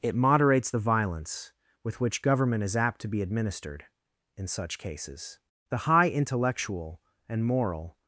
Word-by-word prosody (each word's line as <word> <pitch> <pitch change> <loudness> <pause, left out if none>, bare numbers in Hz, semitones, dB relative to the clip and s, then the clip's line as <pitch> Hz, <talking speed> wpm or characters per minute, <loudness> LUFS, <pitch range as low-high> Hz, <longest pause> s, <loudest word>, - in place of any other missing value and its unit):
It 115 - -2
moderates 135 -1 +5
the 120 - -1
violence 105 -8 -1 0.3
with 115 - -6
which 120 -4 -1
government 130 -6 +2
is 100 +3 -1
apt 115 0 +1
to 110 - -7
be 105 -1 -2
administered 95 -8 -5 0.5
in 95 - -8
such - - -4
cases. 70 - -9 0.3
The - - -3
high 170 +2 +8
intellectual 120 - -2 0.3
and 115 0 -2
moral 90 -11 -2
115 Hz, 150 wpm, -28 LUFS, 95-130 Hz, 0.5 s, high